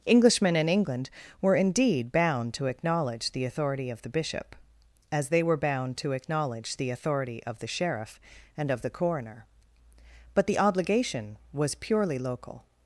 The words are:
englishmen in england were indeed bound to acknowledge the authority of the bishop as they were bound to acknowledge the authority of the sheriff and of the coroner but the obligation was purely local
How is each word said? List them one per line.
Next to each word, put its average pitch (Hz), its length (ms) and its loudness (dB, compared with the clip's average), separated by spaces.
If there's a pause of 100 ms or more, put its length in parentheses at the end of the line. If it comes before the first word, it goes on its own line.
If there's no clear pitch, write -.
englishmen 214 480 6
in 160 120 2
england 156 420 0 (320)
were 190 140 4
indeed 175 560 2
bound 139 440 2
to 139 100 -4
acknowledge 135 680 -2
the 127 140 -4
authority 135 440 -4
of 117 120 -10
the - 80 -10
bishop - 460 -6 (560)
as 147 180 -2
they 165 140 4
were 165 140 2
bound 131 400 -2
to 143 160 -4
acknowledge 131 640 -4
the 131 120 -2
authority 123 560 -4
of 117 140 -8
the 117 80 -8
sheriff 135 520 -4 (380)
and 147 140 -2
of 123 100 -2
the 127 80 -4
coroner 120 560 -4 (880)
but 196 140 4
the 208 100 0
obligation 185 800 0 (160)
was 147 220 0
purely 202 420 0
local 127 460 -6 (220)